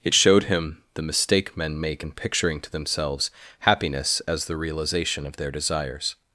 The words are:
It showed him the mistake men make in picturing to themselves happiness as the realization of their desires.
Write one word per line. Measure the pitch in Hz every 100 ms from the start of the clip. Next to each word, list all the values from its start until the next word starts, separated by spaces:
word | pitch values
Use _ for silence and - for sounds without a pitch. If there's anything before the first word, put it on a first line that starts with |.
It | -
showed | - 101 98
him | - 87 80 80 _
the | -
mistake | 80 - - 98 95 -
men | 80 76
make | 80 73
in | 80
picturing | - - - 87 76
to | -
themselves | 80 73 - 73 69 - - - -
happiness | - 104 82 69 - - -
as | 80
the | - 80
realization | 80 78 76 87 82 - 71
of | -
their | 71
desires. | 73 - 80 69 65 - - _